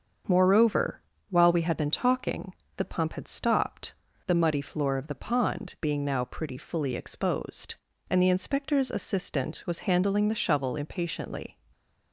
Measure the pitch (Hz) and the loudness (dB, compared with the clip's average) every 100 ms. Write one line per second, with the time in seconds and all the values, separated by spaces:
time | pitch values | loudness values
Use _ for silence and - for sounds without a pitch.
0 | _ _ - 180 185 202 226 - - - | _ _ 2 4 6 6 6 4 -2 -4
1 | _ _ _ 175 175 170 165 156 147 - | _ _ _ 4 6 4 0 0 0 2
2 | 247 254 - - - - _ - 185 - | 2 2 -2 -6 -8 -14 _ -6 -4 0
3 | 160 - - - 233 202 - - - _ | -2 -2 -8 -4 0 0 0 -6 -10 _
4 | _ _ - 170 165 147 - 156 143 135 | _ _ 0 2 4 0 -4 -2 0 0
5 | 143 139 - 247 170 - - - 151 147 | -4 -10 -2 0 0 -2 -8 -4 -2 0
6 | 143 135 127 - 156 127 - 165 139 120 | 0 -2 -2 -6 -6 -8 -6 -2 -2 -4
7 | - - 185 151 - - - - _ _ | -6 -4 -2 -2 -4 -10 -10 -12 _ _
8 | _ 185 180 185 - 277 - 285 262 202 | _ 2 4 2 0 -4 0 0 0 -4
9 | - 185 - 143 131 - - 175 - 180 | -2 -4 -2 -4 -2 -4 -4 -4 0 2
10 | 190 202 208 220 - 143 135 131 147 - | 2 0 0 -2 0 0 0 -4 -6 -4
11 | 170 - - - - _ _ _ _ _ | -6 -6 -6 -8 -10 _ _ _ _ _
12 | _ | _